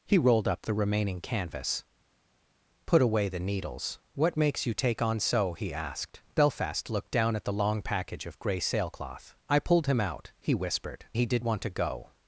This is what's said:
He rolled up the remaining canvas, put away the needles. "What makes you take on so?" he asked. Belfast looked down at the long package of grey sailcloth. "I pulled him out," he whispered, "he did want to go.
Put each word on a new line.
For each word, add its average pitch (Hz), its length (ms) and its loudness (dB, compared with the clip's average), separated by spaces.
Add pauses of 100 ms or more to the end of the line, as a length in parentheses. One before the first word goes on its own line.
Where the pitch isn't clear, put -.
He 202 120 6
rolled 117 300 6
up 92 160 0
the 110 100 -2
remaining 101 480 0
canvas, 87 640 -4 (1040)
put 165 140 6
away 107 280 4
the 90 100 -4
needles. 87 600 -4 (160)
"What 156 220 0
makes 151 300 0
you 117 80 0
take 120 280 0
on 113 160 0
so?" 101 340 0
he 85 200 -4
asked. 76 480 -8 (140)
Belfast 139 540 0
looked 107 220 -4
down 113 260 0
at - 80 -6
the 101 80 -2
long 104 300 0
package 92 420 -4
of 82 140 -10
grey 95 200 -2
sailcloth. 85 760 -6 (140)
"I 143 100 4
pulled 170 280 2
him 131 140 2
out," 90 400 -4
he 139 140 2
whispered, 87 500 -4 (120)
"he 120 100 2
did 120 180 -2
want 113 200 -2
to 110 80 -4
go. 69 400 -4 (160)